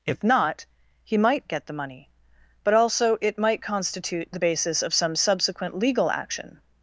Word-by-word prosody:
If -, -, -3 dB
not, -, -, +2 dB, 0.4 s
he -, -, -4 dB
might 230 Hz, +6 st, +2 dB
get 155 Hz, -3 st, -6 dB
the 150 Hz, -, -10 dB
money; 140 Hz, -, -10 dB, 0.5 s
but, 205 Hz, -, +2 dB
also, 225 Hz, 0 st, +4 dB
it 210 Hz, 0 st, -1 dB
might 220 Hz, +1 st, +1 dB
constitute 185 Hz, -4 st, -4 dB
the 185 Hz, -, -9 dB
basis 165 Hz, -2 st, +1 dB
of 160 Hz, -, -2 dB
some 165 Hz, -2 st, +2 dB
subsequent 185 Hz, -1 st, +1 dB
legal 250 Hz, +6 st, +1 dB
action. -, -, -6 dB
190 Hz, 165 wpm, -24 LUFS, 165-220 Hz, 0.5 s, also